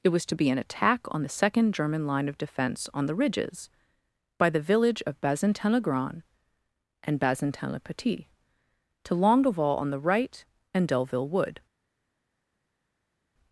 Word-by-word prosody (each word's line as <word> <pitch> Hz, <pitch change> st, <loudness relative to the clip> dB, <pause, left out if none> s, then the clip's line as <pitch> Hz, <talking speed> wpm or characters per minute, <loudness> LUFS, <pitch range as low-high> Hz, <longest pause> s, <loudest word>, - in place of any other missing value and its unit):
It 190 Hz, -, +6 dB
was 175 Hz, -2 st, +1 dB
to 170 Hz, -, -2 dB
be 155 Hz, -4 st, +3 dB
an 130 Hz, -, +1 dB
attack 235 Hz, -, +2 dB
on 155 Hz, -1 st, -3 dB
the 135 Hz, -, -5 dB
second 210 Hz, -, +3 dB
German 155 Hz, -2 st, -1 dB
line 140 Hz, 0 st, 0 dB
of 145 Hz, 0 st, -7 dB
defense 135 Hz, -4 st, -4 dB
on 145 Hz, 0 st, -1 dB
the 150 Hz, -, -2 dB
ridges 285 Hz, +3 st, -2 dB, 0.7 s
by 175 Hz, -, +6 dB
the 165 Hz, -1 st, +1 dB
village 220 Hz, +7 st, +3 dB
of 145 Hz, -2 st, -6 dB
Bazentin 200 Hz, +9 st, +1 dB
le 245 Hz, -, +4 dB
Grand 160 Hz, -, -3 dB, 0.8 s
and 150 Hz, -2 st, -1 dB
Bazentin 135 Hz, +1 st, -1 dB
le -, -, -7 dB
Petit -, -, -5 dB, 0.8 s
to -, -, -2 dB
Longueval 200 Hz, -, +4 dB
on 145 Hz, -, -2 dB
the 140 Hz, -1 st, -4 dB
right 195 Hz, -, 0 dB, 0.3 s
and 185 Hz, -2 st, +2 dB
Delville 130 Hz, 0 st, -1 dB
Wood. 185 Hz, +4 st, -2 dB
155 Hz, 155 wpm, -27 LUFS, 140-200 Hz, 0.8 s, It